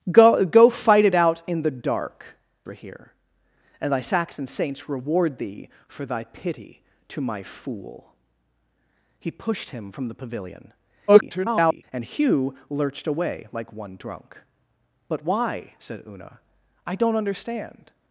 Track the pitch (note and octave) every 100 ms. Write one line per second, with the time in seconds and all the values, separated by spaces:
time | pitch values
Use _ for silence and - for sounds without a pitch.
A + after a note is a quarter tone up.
0 | - G3 A3+ A3+ F#3+ A3+ A#3+ - - G#3
1 | G#3 F3 E3+ E3 - E3 D3+ B2+ C3+ A2
2 | D2 _ - - _ _ - G2+ G2+ -
3 | - _ _ _ _ _ _ _ C#3+ C3+
4 | B2 F#3 E3+ - C3+ - D3+ C#3 - C3+
5 | C3 E3+ E3+ B2 A2 G#2+ - - _ -
6 | C3 A#2+ A#2 - F3+ D3+ - - _ _
7 | _ - B2+ G#2 F#2+ - - A2 A#1+ A#1+
8 | _ _ _ _ _ _ _ _ _ _
9 | _ _ E3+ - - A3 - B2 G2+ G2
10 | B2 - B2 A2 F#2 F2 - _ _ _
11 | - G#3 - F3+ G3 A3+ E3 - _ B2+
12 | A#2 - D4 D3+ C3 C3 - C#3+ C#3+ -
13 | E3 D3 E3+ E2+ - A#2 A2+ G#2+ G2+ F#2
14 | A2+ F2 - - _ _ _ _ _ _
15 | _ D#3 D3 G#3 A#3 G2+ - _ - A2
16 | - G2 F#2+ - _ _ _ _ - F#3
17 | A3+ A3 G#3 F#3+ - A#3 A#2 - - _
18 | _